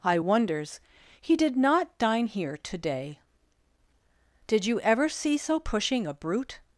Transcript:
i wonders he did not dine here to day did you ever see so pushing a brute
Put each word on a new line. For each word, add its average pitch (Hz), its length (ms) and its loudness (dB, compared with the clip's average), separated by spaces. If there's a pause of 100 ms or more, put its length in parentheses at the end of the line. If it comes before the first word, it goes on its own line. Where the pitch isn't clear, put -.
i 175 160 2
wonders 170 640 0 (400)
he 320 160 2
did 311 200 2
not 294 420 2
dine 226 280 2
here 165 300 -4
to - 220 -10
day 143 400 -4 (1300)
did 214 180 2
you 226 160 0
ever 233 280 2
see 294 280 -2
so 311 220 -2
pushing 226 480 -2
a 143 80 -6
brute 196 460 -6 (160)